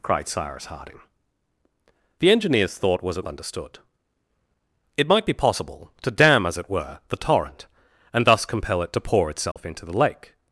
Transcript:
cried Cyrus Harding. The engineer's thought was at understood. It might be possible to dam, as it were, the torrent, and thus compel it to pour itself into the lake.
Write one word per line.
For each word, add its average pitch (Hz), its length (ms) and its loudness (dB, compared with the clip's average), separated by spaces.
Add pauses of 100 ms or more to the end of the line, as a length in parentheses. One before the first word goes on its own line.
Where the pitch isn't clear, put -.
cried 76 260 -2
Cyrus 71 380 -6
Harding. - 340 -16 (1200)
The 175 120 6
engineer's 151 440 4
thought 90 280 2
was 90 140 -4
at 92 100 -8
understood. - 520 -12 (1160)
It 147 120 0
might 214 160 4
be 165 80 0
possible - 580 -4 (120)
to 127 80 -2
dam, 131 340 4
as 85 120 -4
it 87 120 -10
were, 78 300 -4 (100)
the - 80 -4
torrent, 92 480 -2 (480)
and 117 120 0
thus 113 200 4
compel 98 360 -2
it 85 120 -6
to - 80 -2
pour 87 280 2
itself - 360 -8
into 82 200 -12
the 85 120 -6
lake. - 360 -2 (180)